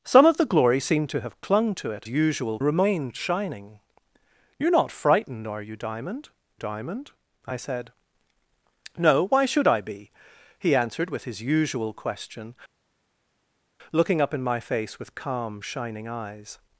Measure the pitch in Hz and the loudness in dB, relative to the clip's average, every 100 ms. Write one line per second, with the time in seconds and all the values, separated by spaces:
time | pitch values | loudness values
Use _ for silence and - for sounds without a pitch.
0 | - 254 311 311 277 165 123 131 - 156 | 8 8 8 4 2 4 4 4 2 0
1 | 151 139 110 - - 202 233 190 120 104 | 0 -4 -6 -12 0 2 2 -2 -6 -8
2 | 113 135 156 147 120 110 143 160 202 185 | -4 0 0 0 -4 0 0 2 0 0
3 | 131 - - 180 196 107 101 107 _ _ | -4 -6 -4 -2 -4 -8 -14 -20 _ _
4 | _ _ _ _ _ _ 311 349 139 - | _ _ _ _ _ _ 2 2 2 0
5 | 147 190 226 113 110 107 104 107 113 110 | 4 4 2 -8 -6 -8 -8 -8 -6 -6
6 | 143 254 - _ _ _ 214 214 190 220 | -6 -10 -12 _ _ _ -6 -6 -6 -8
7 | 285 _ _ _ - 127 - 123 120 _ | -12 _ _ _ -10 -8 -6 -8 -8 _
8 | _ _ _ _ _ _ _ _ - - | _ _ _ _ _ _ _ _ -18 2
9 | 170 139 190 269 269 302 196 113 101 101 | 4 4 4 2 2 2 4 2 -2 -12
10 | 104 _ - - - _ 180 135 117 - | -16 _ -20 -20 -20 _ 2 2 0 -4
11 | 175 131 - 101 117 156 156 127 110 104 | -6 -6 -8 -8 -2 0 0 -2 -6 -6
12 | 120 101 - - 110 123 - _ _ _ | -8 -8 -12 -14 -14 -16 -20 _ _ _
13 | _ _ _ _ _ _ _ _ - 160 | _ _ _ _ _ _ _ _ -2 0
14 | 170 165 143 131 127 120 - 120 110 - | 2 2 2 0 -2 -4 -2 -4 -4 -10
15 | 123 - 143 127 113 104 - 139 117 107 | -14 -10 -6 -6 -6 -8 -10 -8 -8 -8
16 | 113 117 104 107 104 - _ | -8 -8 -10 -12 -18 -20 _